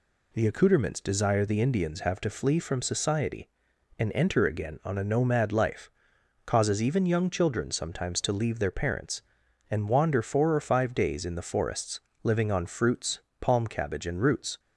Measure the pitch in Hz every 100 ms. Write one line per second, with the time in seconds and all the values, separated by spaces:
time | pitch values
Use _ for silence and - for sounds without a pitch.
0 | _ _ _ - 107 - 190 180 85 -
1 | - 98 101 101 101 107 127 117 80 80
2 | - 95 107 - 131 160 - 127 - -
3 | - 156 107 - - _ _ _ _ -
4 | 110 - 185 131 95 85 80 78 90 98
5 | 101 113 127 123 107 107 90 - - _
6 | _ _ _ _ - 117 107 101 117 185
7 | 185 175 180 - 170 110 67 - 80 -
8 | 87 87 - 101 117 117 98 - 139 50
9 | - - _ _ _ _ _ 107 104 127
10 | 160 127 - 143 160 151 - 127 127 123
11 | 87 73 87 85 - 107 67 - - -
12 | _ _ 120 110 107 95 85 - 120 123
13 | - - _ _ - 123 113 - 76 76
14 | 85 90 131 - - - _